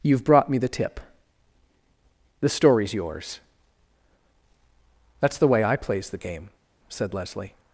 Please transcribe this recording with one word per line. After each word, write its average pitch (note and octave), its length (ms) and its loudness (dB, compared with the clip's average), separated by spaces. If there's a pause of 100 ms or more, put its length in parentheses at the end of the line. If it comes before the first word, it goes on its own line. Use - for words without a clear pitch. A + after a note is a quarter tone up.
"You've C3+ 200 2
brought D3 260 6
me C3+ 80 0
the B2 100 0
tip, - 320 -4 (1400)
the C#3+ 100 0
story's A#2 440 4
yours. E2+ 460 -8 (1800)
That's - 180 -2
the D#3 100 4
way A#2 160 4
I A2 120 2
plays G2 340 -6
the G2 80 -10
game," F2+ 320 -12 (400)
said G2 240 -6
Leslie. F#2+ 400 -10 (200)